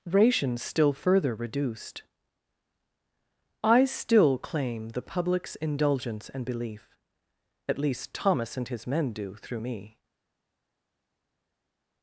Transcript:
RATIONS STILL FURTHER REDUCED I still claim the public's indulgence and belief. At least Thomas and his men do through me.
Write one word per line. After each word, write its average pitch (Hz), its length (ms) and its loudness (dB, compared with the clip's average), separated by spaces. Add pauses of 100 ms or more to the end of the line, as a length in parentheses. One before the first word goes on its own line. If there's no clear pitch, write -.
RATIONS 170 560 2
STILL 147 300 2
FURTHER 165 420 2
REDUCED 117 640 -6 (1600)
I 233 220 6
still 180 540 4
claim 117 500 -4
the 117 120 -4
public's 180 560 -4
indulgence 143 720 -2
and 131 140 -6
belief. 117 540 -6 (720)
At 135 80 0
least 139 340 -2
Thomas 135 460 0
and 123 100 -4
his 120 200 -8
men 135 260 0
do 104 220 -6
through 113 260 -8
me. 113 400 -8 (2000)